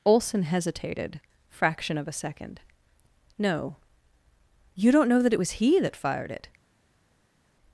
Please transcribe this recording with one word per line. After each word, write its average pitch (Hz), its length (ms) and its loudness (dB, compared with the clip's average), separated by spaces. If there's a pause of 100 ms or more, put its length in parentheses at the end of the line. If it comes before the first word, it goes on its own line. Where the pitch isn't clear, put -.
Olson 214 380 4
hesitated, 165 760 -4 (300)
fraction 160 480 -2
of 147 100 -6
a 160 40 -10
second. - 500 -12 (760)
"No." 151 380 -2 (1000)
"You 208 160 4
don't 285 180 4
know 247 120 4
that 240 120 2
it - 80 0
was 180 140 -2
he 294 280 2
that 190 160 -2
fired 131 340 -6
it." - 180 -14 (1300)